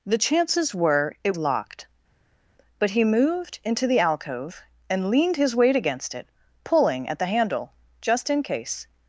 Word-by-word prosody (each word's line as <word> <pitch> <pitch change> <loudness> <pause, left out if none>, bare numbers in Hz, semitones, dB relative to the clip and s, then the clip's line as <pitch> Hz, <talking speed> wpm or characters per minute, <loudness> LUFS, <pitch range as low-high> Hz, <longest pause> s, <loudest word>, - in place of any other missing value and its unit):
The 220 +3 +1
chances 325 +5 +2
were 150 -5 +2
it 195 -1 0
locked, 155 -3 -3 0.9
but 210 -1 +1
he 230 +2 +3
moved 290 +11 +1
into 230 +4 -1
the 255 - +4
alcove 150 -2 -3 0.3
and 190 0 -1
leaned 320 - +3
his 280 -4 +1
weight 250 +2 +5
against 260 - -3
it, - - -11 0.4
pulling 275 - +2
at 155 - -5
the 185 - 0
handle, 220 - -1 0.3
just 240 +5 0
in 290 0 +1
case. 115 - -6
225 Hz, 160 wpm, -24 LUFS, 175-280 Hz, 0.9 s, weight